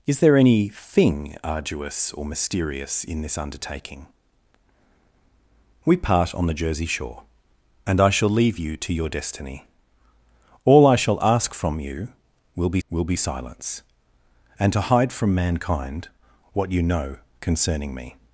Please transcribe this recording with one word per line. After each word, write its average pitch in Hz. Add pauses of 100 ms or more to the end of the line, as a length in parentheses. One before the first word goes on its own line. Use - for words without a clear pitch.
Is 143
there 151
any 120
thing 78
arduous 76
or 73
mysterious 73
in 80
this 76
undertaking? 71 (1800)
we 175
part 87
on 87
the 82
Jersey 80
shore, 64 (640)
and 95
I 98
shall 104
leave 110
you 78
to -
your 80
destiny. 71 (1000)
All 143
I 131
shall -
ask 113
from 78
you 71 (440)
will 87
be 90
will 85
be 85
silence, - (760)
and 101
to 104
hide 123
from 101
mankind 85 (460)
what 95
you 87
know 78 (240)
concerning 78
me." 62 (180)